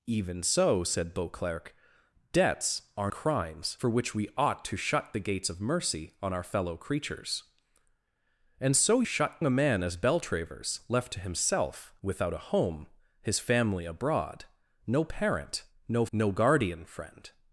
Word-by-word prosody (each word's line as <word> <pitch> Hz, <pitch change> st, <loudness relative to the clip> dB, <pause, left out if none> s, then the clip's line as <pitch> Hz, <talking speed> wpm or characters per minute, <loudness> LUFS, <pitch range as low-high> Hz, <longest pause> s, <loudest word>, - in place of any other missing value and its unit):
"Even 90 Hz, -6 st, -3 dB
so," 95 Hz, -, +4 dB
said 85 Hz, -1 st, -1 dB
Beauclerc, -, -, -5 dB, 0.6 s
"debts -, -, +2 dB
are 100 Hz, 0 st, -1 dB
crimes 95 Hz, -, -2 dB
for 125 Hz, -, 0 dB
which 120 Hz, 0 st, 0 dB
we 105 Hz, -1 st, -2 dB
ought -, -, +1 dB
to -, -, -4 dB
shut -, -, 0 dB
the 110 Hz, -, -3 dB
gates 95 Hz, -1 st, -1 dB
of 85 Hz, +4 st, -10 dB
mercy 155 Hz, -, -1 dB
on 95 Hz, -2 st, -2 dB
our 90 Hz, -1 st, -4 dB
fellow 90 Hz, -2 st, -2 dB
creatures 145 Hz, -, -4 dB, 1.1 s
and 135 Hz, +1 st, +2 dB
so 220 Hz, -, +7 dB
shut 150 Hz, -8 st, 0 dB
a 130 Hz, -3 st, +3 dB
man 135 Hz, -9 st, +4 dB
as 90 Hz, 0 st, -3 dB
Beltravers, 160 Hz, -, -1 dB
left 125 Hz, +1 st, 0 dB
to 100 Hz, -, -5 dB
himself, 90 Hz, -3 st, -1 dB
without -, -, -2 dB
a -, -, -9 dB
home, 80 Hz, -3 st, +1 dB, 0.4 s
his -, -, +2 dB
family 110 Hz, -8 st, +2 dB
abroad, 80 Hz, -1 st, -2 dB, 0.4 s
no 140 Hz, +9 st, +2 dB
parent, 210 Hz, +6 st, -2 dB, 0.2 s
no 115 Hz, 0 st, +2 dB
no 105 Hz, -2 st, +2 dB
guardian 90 Hz, -5 st, +3 dB
friend." -, -, -14 dB
105 Hz, 145 wpm, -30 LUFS, 90-135 Hz, 1.1 s, so